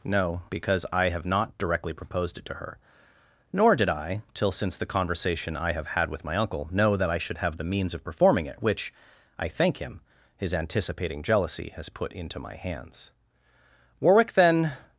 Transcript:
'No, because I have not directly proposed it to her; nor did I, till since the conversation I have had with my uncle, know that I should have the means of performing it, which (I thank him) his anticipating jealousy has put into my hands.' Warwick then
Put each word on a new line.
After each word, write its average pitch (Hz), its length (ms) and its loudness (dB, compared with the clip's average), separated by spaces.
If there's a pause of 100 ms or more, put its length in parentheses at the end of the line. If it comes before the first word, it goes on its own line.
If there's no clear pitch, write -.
'No, 92 460 0
because 92 420 -2
I 92 180 2
have 82 160 -4
not 98 320 0
directly 85 360 -2
proposed - 440 -6
it - 100 -16
to - 80 -10
her; - 240 -12 (760)
nor 202 240 6
did 101 140 2
I, 82 320 -4 (100)
till 101 200 0
since 92 260 -2
the 92 80 -4
conversation 85 720 -2
I 85 160 -2
have 78 160 -4
had 82 220 0
with 73 140 -8
my 78 120 -2
uncle, 80 360 -2
know 104 240 4
that 92 140 0
I 85 80 0
should - 200 -6
have 82 200 -2
the 80 60 -6
means 92 300 -2
of - 100 -10
performing 101 420 4
it, - 160 -10
which 107 320 0 (440)
(I 85 120 -4
thank 175 260 0
him) - 240 -10 (380)
his 87 160 -2
anticipating 80 680 -2
jealousy 98 540 0
has - 140 -10
put - 240 -8
into 82 260 -8
my - 160 -12
hands.' - 560 -10 (880)
Warwick 208 320 6
then 165 400 6 (260)